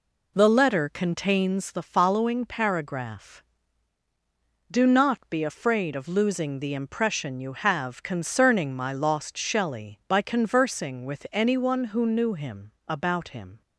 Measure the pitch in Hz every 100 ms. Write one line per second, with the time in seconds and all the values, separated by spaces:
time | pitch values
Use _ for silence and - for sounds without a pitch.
0 | _ _ _ 185 214 226 269 196 147 -
1 | 180 170 202 196 185 190 - 180 - 196
2 | 180 208 233 240 240 - 220 175 151 135
3 | 120 104 - - _ _ _ _ _ _
4 | _ _ _ _ _ _ _ 240 254 254
5 | 277 254 _ 165 151 - 240 226 175 139
6 | 135 185 208 180 147 135 143 139 139 -
7 | 220 - 147 127 131 127 208 170 127 123
8 | - 175 160 - 262 220 143 131 131 135
9 | 151 151 - - - 226 175 117 107 101
10 | _ 190 - 240 220 247 254 - 151 127
11 | 127 143 - 202 233 254 254 254 240 214
12 | 233 226 233 175 143 101 104 _ - 151
13 | 175 180 - 123 92 107 _